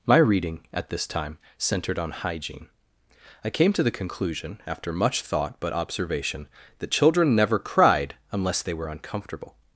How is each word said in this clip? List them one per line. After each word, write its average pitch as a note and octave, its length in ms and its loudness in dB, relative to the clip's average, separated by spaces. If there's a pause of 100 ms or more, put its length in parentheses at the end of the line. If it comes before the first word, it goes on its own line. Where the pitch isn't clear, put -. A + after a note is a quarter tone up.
My A#2+ 120 6
reading, F#2 560 2
at - 160 -6
this - 180 -6
time, D#2 300 -6 (200)
centered - 400 -2
on E2 140 -4
hygiene. - 560 -8 (760)
I A#2 60 -4
came F3 240 4
to F3+ 100 2
the A#2+ 80 4
conclusion, E2+ 760 -6
after E2+ 240 -6
much F#2+ 300 0
thought D2 380 -2
but E2+ 140 -4
observation, D#2 760 -4 (320)
that - 120 -6
children D#3+ 460 4
never G#2+ 240 4
cried F2 560 4 (160)
unless F#2 320 -2
they F2+ 100 -4
were D#2+ 160 -6
uncomfortable. - 680 -10 (180)